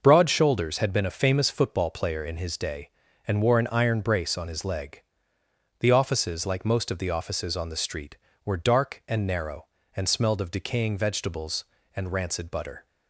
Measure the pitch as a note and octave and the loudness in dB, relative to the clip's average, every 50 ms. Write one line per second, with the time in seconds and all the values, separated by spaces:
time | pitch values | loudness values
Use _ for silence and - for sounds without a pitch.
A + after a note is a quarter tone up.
0 | - C#3 D3 E3+ F3+ D3 - - D#3 D3 C3 G2 E2+ D#2 - - A2+ G2 F#2+ G#2+ | 10 10 10 10 8 4 2 2 4 2 2 0 -2 -4 -2 -2 -2 0 0 0
1 | G2 F#2 - - - C3+ C3+ C#3+ C#3 - - - C#3+ - _ G2+ F2 D#2+ _ - | 0 -2 -2 2 2 2 4 4 2 -2 2 0 0 0 _ -2 -2 -2 _ -2
2 | - F2 D#2+ D#2 D2+ D#2+ E2 E2 F#2 F2 - - - D#2+ D2 C#2+ C#2+ _ _ _ | -4 -2 -2 -4 -6 -6 -6 -6 -6 -8 -6 -6 -6 -6 -6 -8 -12 _ _ _
3 | _ _ _ _ _ - G#2 G#2 G#2 A#2 A#2+ A#2 A#2+ - A2+ A#2 A#2+ A#2+ A#2 A2 | _ _ _ _ _ -2 0 2 4 4 4 4 2 2 0 2 2 2 0 0
4 | F#2+ A#2 A2 F#2+ E2 - - F2+ E2+ E2 E2 D#2 - F#2+ F2+ D#2 C#2+ C#2 - - | 0 0 0 0 0 -4 -6 -6 -6 -8 -8 -6 -6 -4 -4 -4 -6 -10 -16 -20
5 | _ _ _ _ _ _ _ _ _ _ _ _ _ _ _ _ - A#2+ B2 B2+ | _ _ _ _ _ _ _ _ _ _ _ _ _ _ _ _ 4 4 6 6
6 | C3+ - C3+ - - - E2+ E2 - G2 F#2+ F#2 - G#2+ A#2 A#2 - - F#2+ F2 | 4 2 -2 -2 -2 -4 -4 -4 -4 -4 -4 -2 0 0 0 0 0 -4 -6 -4
7 | F#2 F2+ E2+ E2 - - F#2+ - - F2 E2+ F2+ E2 E2 D#2+ - - - - D#2+ | -2 -2 -2 -4 -4 -6 -8 -6 -6 -4 -4 -6 -6 -6 -6 -6 -6 -6 -6 -10
8 | C#2+ C#2+ - _ _ _ _ _ _ G#2 G2 F2 - A#2+ A#2+ C3 C#3 - - - | -10 -10 -18 _ _ _ _ _ _ -4 -4 0 2 2 2 2 2 -2 -10 -20
9 | _ - A#2 A2 G2+ F#2+ F2+ F2 D#2+ D2+ D2 D2+ - _ _ _ _ _ _ - | _ -4 -2 -2 0 0 -2 -2 -4 -6 -8 -12 -16 _ _ _ _ _ _ -4
10 | G2 - - - A#2 A2 A2 F#2+ G2 F2 - F#2+ - - - A#2+ A2+ A2 G#2 F#2+ | -2 -2 0 2 2 2 2 0 -2 -4 -4 -6 -6 -2 -2 -2 0 -2 -2 -2
11 | G#2+ G#2+ G2 - - G2+ E2 D#2+ D#2+ D#2+ - - - _ _ _ _ _ _ G2 | -2 -2 -2 -4 -6 -6 -6 -6 -6 -6 -8 -8 -10 _ _ _ _ _ _ -6
12 | F#2+ F2+ F2+ F#2 F#2 F2 - - E2+ E2 - D#2+ D2 C#2+ B1 - _ _ _ _ | -4 -2 -2 -2 -2 -2 -4 -6 -6 -6 -6 -6 -6 -6 -12 -16 _ _ _ _
13 | _ | _